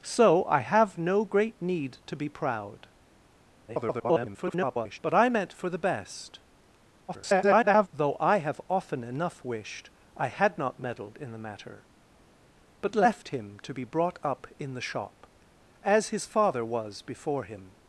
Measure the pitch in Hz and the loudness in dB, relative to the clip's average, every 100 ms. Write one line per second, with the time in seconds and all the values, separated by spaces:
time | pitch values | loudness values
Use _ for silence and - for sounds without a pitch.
0 | - - 220 165 - 147 113 214 214 - | -4 6 6 6 4 0 4 4 4 2
1 | 165 202 214 196 220 - 175 180 135 - | 0 0 2 0 0 -4 -4 -4 -4 -10
2 | - 135 147 - 147 113 104 - - _ | -14 -8 -8 -4 -4 -4 -8 -14 -20 _
3 | _ _ _ _ _ _ - 120 113 113 | _ _ _ _ _ _ -8 -4 -2 -4
4 | 120 - 117 98 180 175 143 120 107 - | 2 2 0 -6 -4 -2 -2 -2 -6 -6
5 | 160 170 247 233 180 - 180 170 180 123 | 2 4 4 2 -2 -6 -6 -2 -2 -2
6 | 95 - - - _ _ _ _ _ _ | -6 -14 -16 -20 _ _ _ _ _ _
7 | - 175 - 190 202 190 202 208 196 139 | -12 -12 2 4 6 6 6 4 4 0
8 | 147 - 160 202 147 - - 190 - 139 | -2 2 2 2 0 -6 -4 -4 -2 -8
9 | 117 127 170 - 127 113 101 - - _ | -6 -4 -4 -6 -8 -8 -8 -14 -16 _
10 | _ - 135 - 208 208 131 - 127 117 | _ -6 -6 2 0 2 -4 -4 -8 -8
11 | 104 - 131 113 110 101 - 107 _ _ | -12 -12 -12 -10 -12 -12 -16 -18 _ _
12 | _ _ _ _ _ _ _ _ 202 214 | _ _ _ _ _ _ _ _ -2 4
13 | 202 - - 135 101 104 - 127 120 160 | 4 2 -8 -8 -8 -14 -10 -10 -4 -2
14 | 175 - 147 127 - - 139 127 - 127 | -2 -2 -6 -6 -10 -12 -10 -8 -6 -6
15 | 101 _ - _ _ _ _ _ 196 214 | -8 _ -20 _ _ _ _ _ 2 2
16 | 202 214 - 226 208 131 113 117 110 98 | 2 -6 -2 0 2 0 -4 -4 -6 -12
17 | - - 156 139 107 101 95 - | -14 -8 -4 -4 -6 -14 -18 -20